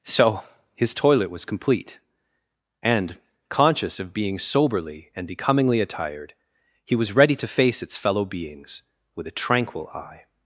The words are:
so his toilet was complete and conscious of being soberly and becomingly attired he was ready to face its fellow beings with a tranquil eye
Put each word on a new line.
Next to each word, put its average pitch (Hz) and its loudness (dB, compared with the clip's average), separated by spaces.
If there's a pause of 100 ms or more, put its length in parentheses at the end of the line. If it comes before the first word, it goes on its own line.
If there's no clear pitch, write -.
so 117 2 (320)
his - 0
toilet 127 2
was 87 -6
complete - -4 (800)
and 101 0 (320)
conscious 143 2
of 92 -8
being 98 -4
soberly 87 -2
and 92 -8
becomingly 127 2
attired 73 -6 (520)
he 127 0
was 107 -2
ready 143 8
to - -8
face 127 2
its - -8
fellow 101 0
beings 78 -10 (320)
with 82 -10
a 80 -10
tranquil 120 -2
eye - -14 (200)